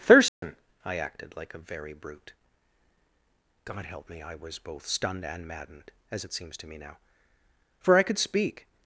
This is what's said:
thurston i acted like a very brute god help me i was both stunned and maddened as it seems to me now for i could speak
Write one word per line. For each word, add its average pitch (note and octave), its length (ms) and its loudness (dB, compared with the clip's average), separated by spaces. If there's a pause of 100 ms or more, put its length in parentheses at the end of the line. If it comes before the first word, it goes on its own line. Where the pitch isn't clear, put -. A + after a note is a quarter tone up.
thurston - 540 8 (280)
i F2+ 140 -4
acted - 400 -10
like D#2+ 160 -10
a F2+ 60 -12
very D2+ 340 -10
brute D2+ 400 -16 (1300)
god G2 200 -10
help D#2 240 -14
me E2 120 -12
i D#2+ 120 -12
was D#2+ 240 -12
both - 300 -12
stunned F#2+ 360 -2
and E2 240 -8
maddened D2+ 440 -14 (200)
as G#2 140 -8
it - 80 -12
seems D#2+ 240 -10
to - 100 -16
me D#2 120 -14
now D2 180 -16 (840)
for F#3 160 6
i F#3+ 80 8
could G3+ 140 -2
speak - 500 -2 (180)